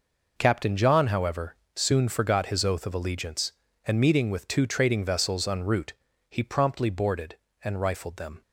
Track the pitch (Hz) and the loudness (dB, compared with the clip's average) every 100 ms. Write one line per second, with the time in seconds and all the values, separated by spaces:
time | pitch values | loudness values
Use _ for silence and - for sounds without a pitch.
0 | _ _ _ _ 123 117 110 98 123 156 | _ _ _ _ 2 4 0 2 4 4
1 | 135 101 90 82 82 - _ - - 135 | 4 0 0 -4 -8 -12 _ -6 2 2
2 | 123 - 110 101 92 98 98 90 - 90 | 2 0 2 2 2 -2 0 0 -2 -4
3 | 90 90 85 78 - _ _ _ - 110 | -4 -4 -6 -6 -6 _ _ _ -2 2
4 | 135 151 117 95 - - 131 - 127 113 | 4 4 0 -4 -2 0 0 2 0 0
5 | 92 90 - 92 101 95 92 107 78 - | 0 -2 -2 -2 -2 -2 0 -2 -2 -16
6 | _ _ _ - 120 - 139 - 117 92 | _ _ _ -6 -4 0 0 0 -4 0
7 | 104 87 80 - _ _ 107 98 95 92 | -2 -2 -8 -16 _ _ -6 -2 -2 -2
8 | 87 85 80 78 _ | -10 -10 -14 -14 _